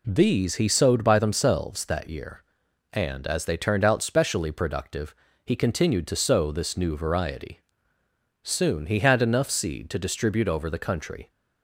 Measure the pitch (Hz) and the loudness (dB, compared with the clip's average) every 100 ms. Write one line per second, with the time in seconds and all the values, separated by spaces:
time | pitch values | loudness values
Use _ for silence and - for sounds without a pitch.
0 | - 98 214 127 92 - 107 - 135 123 | 0 2 4 4 0 0 0 4 4 4
1 | 110 107 107 - 135 90 - - - 82 | 4 4 4 2 2 0 -2 -10 -6 -6
2 | - 78 - - _ _ _ _ _ 107 | -6 -10 -10 -16 _ _ _ _ _ -4
3 | 80 67 67 80 - 82 - 104 104 110 | -4 -4 -4 -4 -2 -2 0 4 4 2
4 | - 160 160 101 80 - 85 69 - 71 | 2 2 2 0 -4 -2 -4 -4 -6 -10
5 | 76 _ _ _ - 123 123 - 175 98 | -10 _ _ _ -6 0 0 2 2 2
6 | 78 98 - 113 76 71 82 - 87 73 | -2 -4 2 2 2 -2 -4 -2 -2 -2
7 | 80 87 82 67 - - _ _ _ _ | -2 0 -2 -6 -14 -18 _ _ _ _
8 | _ _ _ _ - - 175 82 80 107 | _ _ _ _ -8 -2 0 0 0 2
9 | 135 123 120 120 143 - 92 64 - 98 | 4 4 4 2 0 -2 -4 -6 -8 -6
10 | 95 - 113 110 95 80 80 80 - 87 | -4 0 0 2 0 -2 -4 -6 -4 -6
11 | - - - _ _ _ | -6 -14 -14 _ _ _